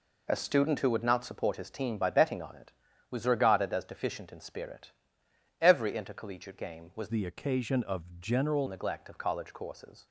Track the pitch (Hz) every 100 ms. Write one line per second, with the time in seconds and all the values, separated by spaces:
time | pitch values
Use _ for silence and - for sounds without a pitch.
0 | _ _ - 92 - 143 143 143 131 113
1 | 120 123 - 110 110 92 90 - 131 107
2 | 92 135 156 98 82 71 - _ _ _
3 | _ 120 117 117 117 101 95 95 - -
4 | 123 - 90 87 - 90 85 - - _
5 | _ _ _ _ _ _ 170 156 110 110
6 | 104 101 104 92 - 95 95 82 85 -
7 | 95 113 92 - 143 131 120 135 107 95
8 | 85 87 92 120 151 147 131 95 101 80
9 | - 87 90 85 82 - 90 - - -
10 | _